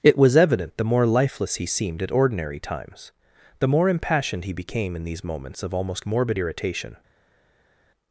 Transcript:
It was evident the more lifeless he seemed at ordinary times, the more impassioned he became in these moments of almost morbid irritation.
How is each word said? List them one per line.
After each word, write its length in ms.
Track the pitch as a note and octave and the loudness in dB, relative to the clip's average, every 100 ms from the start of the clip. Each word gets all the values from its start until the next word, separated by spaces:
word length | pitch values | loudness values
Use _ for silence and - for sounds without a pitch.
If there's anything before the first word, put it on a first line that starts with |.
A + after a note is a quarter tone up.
It 140 | D3 C#3 | 6 6
was 180 | C3+ | 6
evident 420 | C#3 F3 G#2+ D#2+ - | 6 6 2 -2 -4
the 60 | |
more 220 | A2 A#2+ | 0 4
lifeless 500 | A#2 A#2 C3+ - G2 | 4 4 0 -2 -6
he 120 | - F2+ | -4 -4
seemed 340 | - G2 D#2+ | -4 -4 -4
at 100 | F#2 | -2
ordinary 480 | B2+ C3+ G2+ D2+ D2 | 2 2 0 -6 -8
times, 520 | - D2+ G1+ - - _ _ _ - _ | -8 -8 -10 -20 -20 _ _ _ -20 _
the 80 | C3 | 2
more 200 | D3 F#3+ | 4 4
impassioned 580 | F3 - D#3 - F2+ | 0 0 -2 0 -6
he 80 | F#2+ | -6
became 420 | F2+ - A#2 G2 | -6 -6 -4 -4
in 80 | E2+ | -4
these 200 | E2 E2+ | -6 -6
moments 380 | F2 D#2 C2+ - | -6 -8 -8 -8
of 140 | F#2 | -4
almost 320 | F#2 F#2+ F2+ G2+ | -4 -4 -6 -2
morbid 320 | A2 B2 G2 | -2 0 -2
irritation. 600 | E2+ - G2 E2+ A1 - _ _ _ _ _ _ _ _ _ _ _ | -2 -4 -6 -6 -10 -16 _ _ _ _ _ _ _ _ _ _ _